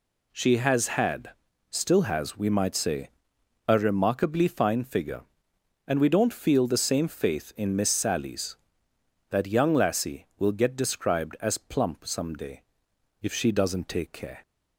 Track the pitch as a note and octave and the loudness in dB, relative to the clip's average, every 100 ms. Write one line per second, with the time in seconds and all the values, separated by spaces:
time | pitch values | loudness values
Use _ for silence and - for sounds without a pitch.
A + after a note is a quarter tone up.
0 | _ _ _ - B2+ A#2+ C3+ B2+ - - | _ _ _ -2 2 4 4 2 0 0
1 | G2+ C2+ - _ _ _ _ - - F3+ | -2 -2 -10 _ _ _ _ -8 2 2
2 | C#3+ D#2 D2 - G#2 G2+ F#2+ - F2 C#2+ | 2 -2 -4 -4 0 2 0 -2 -4 -4
3 | C2+ _ _ _ _ _ - A2 G#2 G2 | -8 _ _ _ _ _ 2 2 4 2
4 | G2 B2 E3 E3 F3 - G#2+ A2+ A#2+ G2 | 2 0 -2 0 -2 2 0 0 -2 -4
5 | D2 B1 - _ _ _ _ _ - C#3 | -4 -10 -14 _ _ _ _ _ -4 2
6 | C#3+ F3 A#3 - - C3+ B2 B2 - C3+ | 4 4 2 0 2 4 4 0 0 0
7 | D#3+ - G2 D2+ - - G2+ G2 G#2 - | 0 0 -2 -2 -8 -4 -2 0 0 0
8 | A2 E2+ C2+ A#1 - - _ _ _ _ | 0 -2 -4 -10 -12 -12 _ _ _ _
9 | _ _ _ G2+ G2 A2 D3+ D3+ F#2 - | _ _ _ -2 2 2 4 4 2 0
10 | - C#2+ _ _ G2+ G2+ B2 C3 B2 - | -6 -8 _ _ -2 2 0 0 -4 -2
11 | G#2 E2+ D#2+ - A2 - _ - G2+ D2 | -2 -2 -2 -4 -4 -4 _ -2 -2 -4
12 | - - E2 D2+ C#2+ C2 _ _ _ _ | -10 -8 -8 -8 -10 -12 _ _ _ _
13 | _ _ G#2 - A#2 G2+ F#2+ F#2 D#2+ F#2 | _ _ -8 0 0 2 0 -2 -4 -6
14 | D#2+ - C2 B1 _ _ _ | -6 -10 -14 -14 _ _ _